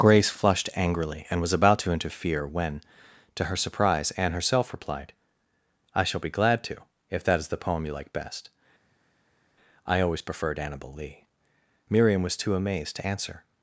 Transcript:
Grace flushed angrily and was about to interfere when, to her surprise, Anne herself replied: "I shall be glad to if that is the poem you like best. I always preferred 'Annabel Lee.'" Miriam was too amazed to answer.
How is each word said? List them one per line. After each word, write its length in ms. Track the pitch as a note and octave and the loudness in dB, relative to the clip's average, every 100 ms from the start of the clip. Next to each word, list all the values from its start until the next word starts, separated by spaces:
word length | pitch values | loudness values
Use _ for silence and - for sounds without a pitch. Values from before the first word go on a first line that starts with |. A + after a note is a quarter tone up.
Grace 300 | G#2 G#2+ G2 | 10 8 6
flushed 360 | - G#2 F#2 - | 2 2 2 -2
angrily 520 | - F2+ E2+ D#2 D#2 - | -2 0 0 -4 -8 -4
and 120 | F2+ | -2
was 120 | E2+ | 0
about 240 | F2 G2+ G#2 | 4 6 6
to 140 | F#2 | 2
interfere 560 | E2 D#2 - F2 D2+ C#2+ | -2 -4 -6 -4 -2 -4
when, 340 | E2 E2 D2 _ - - - _ | -4 -4 -6 _ -20 -20 -20 _
to 80 | - | -6
her 120 | E2 | -4
surprise, 540 | F2+ - - G2+ D#2 D2 - | -2 -4 2 2 4 0 -2
Anne 140 | F2+ | -2
herself 420 | E2+ - B2+ B2 | -2 0 0 0
replied: 400 | - - C#2+ C#2+ _ _ _ _ _ _ _ _ | -8 -8 -8 -10 _ _ _ _ _ _ _ _
"I 100 | F#2+ | -2
shall 160 | F#2 F2+ | 0 -2
be 160 | E2 | -4
glad 280 | F2+ A2 A#2 | 2 2 2
to 140 | - - - _ _ | -2 -12 -14 _ _
if 120 | F2+ | -4
that 160 | - E2+ | 0 0
is 100 | D#2+ | 0
the 160 | E2 | -6
poem 200 | - E2 | -2 -2
you 80 | D#2 | -4
like 180 | C#2+ C#2+ | -8 -8
best. 380 | D2+ C#2+ - - _ _ _ _ _ _ _ _ _ _ _ _ _ - | -10 -10 -14 -16 _ _ _ _ _ _ _ _ _ _ _ _ _ -2
I 140 | F#2 | 2
always 220 | F2+ E2 | 2 0
preferred 360 | - - D#2+ D2+ | -6 -4 -4 -4
'Annabel 340 | D2 C#2+ C2+ | -6 -8 -12
Lee.'" 360 | C#2+ D2 - _ _ _ _ _ _ _ | -12 -12 -14 _ _ _ _ _ _ _
Miriam 360 | G#2+ A2+ G2 | 4 4 4
was 120 | F2 - | 0 -4
too 200 | G#2+ F#2+ | -2 -2
amazed 400 | G2 F#2 D2+ - | -2 -4 -6 -8
to 120 | |
answer. 380 | G2 G2 - E2+ _ _ | -6 -6 -8 -12 _ _